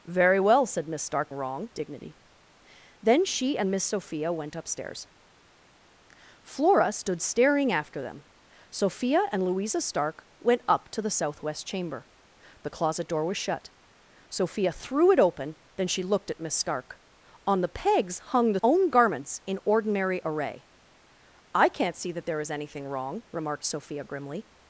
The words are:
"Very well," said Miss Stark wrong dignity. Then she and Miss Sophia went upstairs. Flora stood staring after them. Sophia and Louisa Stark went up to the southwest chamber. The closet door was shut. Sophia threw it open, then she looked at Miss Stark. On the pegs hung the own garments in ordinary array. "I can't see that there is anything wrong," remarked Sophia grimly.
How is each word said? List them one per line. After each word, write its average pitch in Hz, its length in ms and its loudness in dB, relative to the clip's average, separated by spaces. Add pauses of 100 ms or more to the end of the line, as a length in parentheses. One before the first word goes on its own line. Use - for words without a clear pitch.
"Very 180 340 4
well," 220 260 6
said 160 220 -4
Miss 156 160 -6
Stark 147 300 -4
wrong 139 420 -6
dignity. 147 420 -10 (840)
Then 262 240 6
she 269 320 -2
and 190 140 0
Miss 190 120 0
Sophia 170 480 -2
went 151 240 -6
upstairs. - 520 -8 (1300)
Flora 277 500 4
stood 175 300 -2
staring 277 500 4
after 151 300 -4
them. 123 220 -12 (460)
Sophia 262 640 0
and 190 120 0
Louisa 190 380 -2
Stark - 440 -4 (140)
went 240 280 2
up 165 220 2
to 220 120 -6
the 202 80 -2
southwest 151 560 -4
chamber. 165 400 -6 (560)
The 147 80 -8
closet 160 380 -2
door 156 180 -2
was 190 120 -4
shut. - 320 -6 (580)
Sophia 185 440 -2
threw 320 400 2
it 302 80 6
open, 156 360 0 (220)
then 185 100 -2
she 185 160 -4
looked 190 260 -2
at - 100 -8
Miss 160 160 -4
Stark. - 440 -4 (460)
On 196 160 2
the 175 80 -2
pegs 262 500 0
hung 233 320 2
the 196 100 2
own 330 280 4
garments 208 560 2
in 190 180 -4
ordinary 202 640 0
array. 143 400 -4 (880)
"I 277 160 4
can't 180 260 -2
see 180 160 -4
that 165 140 -8
there 156 160 -2
is 151 100 -6
anything 147 340 -8
wrong," 139 460 -6
remarked 151 320 -6
Sophia 143 400 -4
grimly. 143 420 -10 (240)